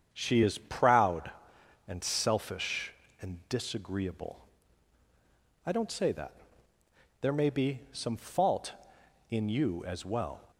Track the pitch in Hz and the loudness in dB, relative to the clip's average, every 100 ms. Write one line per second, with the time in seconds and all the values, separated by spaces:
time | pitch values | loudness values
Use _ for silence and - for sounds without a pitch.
0 | _ - - 120 107 - - - 127 120 | _ -8 2 4 4 2 -10 4 8 8
1 | 98 82 - - - - - _ - 90 | 6 2 -8 -16 -20 -20 -20 _ -12 -8
2 | - - - 110 - 92 - - - - | -4 -2 0 0 -2 -8 -6 -6 -8 -14
3 | _ _ 92 87 - 123 - 110 92 98 | _ _ -12 -12 -4 -4 -4 -8 -4 -4
4 | 95 - - - - _ _ _ _ _ | -4 -6 -12 -12 -20 _ _ _ _ _
5 | _ _ _ _ _ _ - 220 214 - | _ _ _ _ _ _ -4 -2 -4 -2
6 | 175 82 69 - - - _ _ _ _ | -2 -2 -8 -14 -20 -20 _ _ _ _
7 | _ _ 131 147 147 139 135 131 - - | _ _ -2 2 2 2 0 -2 -10 -8
8 | 120 113 - - 185 98 - - - - | -6 -6 -4 0 2 0 -6 -16 -20 -20
9 | - _ _ 113 107 117 139 85 90 90 | -20 _ _ -2 0 0 0 -2 -6 -8
10 | 92 117 80 65 - | -4 -4 -4 -8 -16